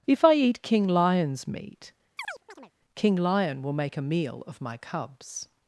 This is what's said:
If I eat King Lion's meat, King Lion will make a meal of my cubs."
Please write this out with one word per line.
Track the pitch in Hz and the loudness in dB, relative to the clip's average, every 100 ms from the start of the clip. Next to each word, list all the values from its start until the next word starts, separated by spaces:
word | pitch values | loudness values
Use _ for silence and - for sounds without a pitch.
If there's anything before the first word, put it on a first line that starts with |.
| - | 2
If | 269 | 6
I | 320 | 6
eat | 311 254 233 | 6 4 0
King | - 220 196 | 0 2 4
Lion's | 175 175 180 156 135 - | 4 4 2 0 -4 -8
meat, | - - - - _ _ - 855 622 - 370 247 _ _ | -10 -12 -18 -20 _ _ -16 -14 -14 -20 -20 -20 _ _
King | - 214 | 0 2
Lion | 185 175 202 175 135 | 2 2 2 0 -4
will | 135 | -4
make | 147 143 | -2 -4
a | - | -4
meal | 139 170 143 120 - | -2 -2 -2 -8 -14
of | 135 | -10
my | 127 117 | -10 -10
cubs." | - 170 120 135 - - - _ | -8 -8 -8 -14 -16 -14 -14 _